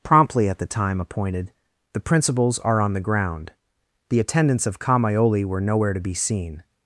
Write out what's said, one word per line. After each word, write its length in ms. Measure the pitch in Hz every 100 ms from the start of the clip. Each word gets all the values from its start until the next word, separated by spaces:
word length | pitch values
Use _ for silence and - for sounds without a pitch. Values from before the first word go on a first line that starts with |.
Promptly 460 | - 156 143 127 101
at 100 | 92
the 60 |
time 340 | 90 110 98 95
appointed 520 | 87 - 98 92 92 _ _ _ _
the 60 | 113
principals 580 | - 165 147 123 123 120
are 200 | 110 110
on 140 | 104
the 80 | 98
ground. 500 | 92 107 92 80 78 _ _ _ _ _ _
The 100 | 117
attendants 460 | 107 160 151 123
of 140 | 113 98
Kamaiole 680 | - 127 110 104 117 104
were 160 | 98 95
nowhere 320 | 98 107 104
to 60 | 95
be 140 | 92
seen. 500 | 87 - 107 82 78 _ _